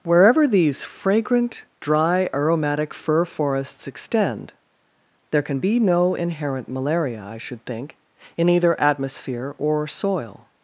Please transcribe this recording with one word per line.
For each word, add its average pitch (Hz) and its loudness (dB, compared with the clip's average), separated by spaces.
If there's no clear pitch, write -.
Wherever 208 6
these 175 2
fragrant, 226 -2
dry, 165 2
aromatic 151 0
fir 160 0
forests 139 -4
extend, 135 -2
there 147 2
can 139 -4
be 196 0
no 180 2
inherent 147 -4
malaria, 131 -2
I 101 -12
should 113 -12
think, 120 -8
in 170 2
either 175 2
atmosphere 135 -2
or 151 -2
soil. 160 -6